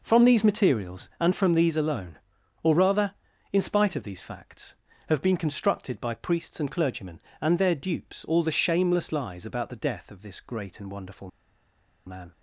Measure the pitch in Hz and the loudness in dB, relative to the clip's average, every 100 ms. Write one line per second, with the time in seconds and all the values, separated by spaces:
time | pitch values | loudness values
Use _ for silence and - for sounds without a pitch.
0 | - 233 240 233 214 208 190 117 92 92 | 4 6 8 6 4 4 2 2 -2 -10
1 | - _ 170 185 190 165 170 156 151 123 | -14 _ 0 2 2 4 2 2 -2 -2
2 | 90 82 _ _ _ _ 160 156 185 196 | -6 -14 _ _ _ _ 2 4 4 2
3 | 202 _ _ _ _ 202 190 208 208 143 | -2 _ _ _ _ 0 2 2 2 0
4 | 104 95 - 87 - - - - _ _ | -6 -10 -12 -14 -14 -18 -18 -20 _ _
5 | - 147 185 185 156 - 202 180 - 120 | -2 0 2 2 0 0 -2 -2 -6 -6
6 | 120 113 - 170 - - 139 175 143 - | -6 -6 -2 -2 -2 -6 -4 0 -2 -2
7 | 92 82 _ - 151 170 190 156 180 139 | -12 -12 _ -4 0 2 2 0 -2 -4
8 | - - - 165 156 - - 170 185 175 | -6 -14 0 0 2 0 0 2 2 0
9 | - 151 113 90 104 120 113 120 143 104 | -2 -4 -4 -8 -6 -6 -6 -4 -4 -4
10 | - 95 104 - - 113 101 - 98 98 | -12 -16 -14 -16 -8 -8 -8 -10 -10 -8
11 | 92 - 95 _ _ _ _ _ _ _ | -10 -12 -16 _ _ _ _ _ _ _
12 | 92 92 90 _ | -16 -14 -14 _